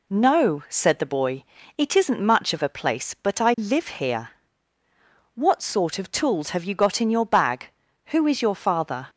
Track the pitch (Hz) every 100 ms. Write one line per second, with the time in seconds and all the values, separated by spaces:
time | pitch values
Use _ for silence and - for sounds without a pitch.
0 | _ 196 247 320 240 147 - - 170 151
1 | 139 135 131 131 _ - - - 285 381
2 | 370 247 208 226 - 160 147 - 147 117
3 | - - 196 - 233 240 202 285 - -
4 | 131 117 113 _ _ _ _ _ _ _
5 | _ _ _ - 320 - - 214 170 -
6 | 190 - 294 175 147 180 170 190 202 -
7 | 226 226 220 196 135 127 - _ _ _
8 | - 320 302 285 220 190 202 170 156 127
9 | 131